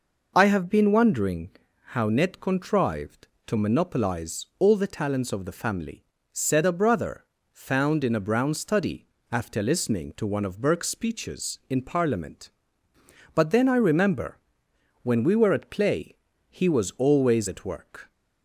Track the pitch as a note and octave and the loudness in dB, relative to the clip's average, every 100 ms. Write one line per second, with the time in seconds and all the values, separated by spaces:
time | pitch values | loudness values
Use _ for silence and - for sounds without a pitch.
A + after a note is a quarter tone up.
0 | _ _ _ E3 G3+ G3+ F3 G#3+ G#3 G#3+ | _ _ _ 4 4 4 2 2 4 4
1 | A#3 C3 G2 E2+ F2 _ _ _ - B2 | 4 2 -2 -2 -10 _ _ _ -8 -2
2 | A2 A2+ F#3 - - F#3 - G3+ C#3 D2+ | 0 2 0 -2 -4 -4 0 0 0 -2
3 | D2+ _ _ _ - A2+ G#2 B2 F3+ C3+ | -10 _ _ _ -4 -2 2 0 0 0
4 | G2+ E2+ E2 - - _ G3 G#3+ G3 - | -2 -2 -8 -12 -14 _ 4 4 0 -4
5 | D3 C3+ B2 G#2 F#2 - A#2+ F#2+ D2 - | -2 -2 -2 -6 -8 -6 -4 -4 -8 -14
6 | _ _ _ - - D3+ F3+ F3 G#3+ A3 | _ _ _ -6 0 2 2 0 0 0
7 | F#2 - _ _ _ _ - C3+ C#3+ D#3 | -2 -8 _ _ _ _ -4 0 0 0
8 | C3 A2+ F#2+ A2 C#3 D#3 - G#3+ A#2+ C2+ | 0 -2 0 0 0 -4 -2 -2 -2 -8
9 | _ _ _ A#2+ - A2 G#2 F3 - G2+ | _ _ _ -6 -4 -4 -2 -2 -2 -4
10 | D2 - G#2+ G#2 G2+ F#2+ C#3 E3+ - - | -4 -8 -4 -4 -6 -4 -2 -2 -4 -6
11 | A3+ A3+ - - - - _ C3 C3 F3 | -6 -6 -10 -10 -10 -12 _ -6 -4 -2
12 | E3 G2+ D2 - - _ _ _ _ _ | -2 -2 -6 -14 -20 _ _ _ _ _
13 | _ - - - D#3 A3+ C4 B3+ G#3 D#3 | _ -20 -4 -2 2 2 4 4 4 4
14 | G3+ C#3+ - - _ _ _ _ _ _ | 2 0 -6 -12 _ _ _ _ _ _
15 | B2 A#2 C3 A3 G#3 D3 - - G3+ G2 | -2 0 2 4 4 2 -4 -2 0 0
16 | - _ _ _ _ - F3+ C#3 F#2 - | -6 _ _ _ _ -2 2 2 0 0
17 | C3+ D3 B2+ A#2 F#2+ E2 F#2+ D#2 _ - | 2 4 4 2 0 -8 -8 -10 _ -20
18 | - _ _ _ | -20 _ _ _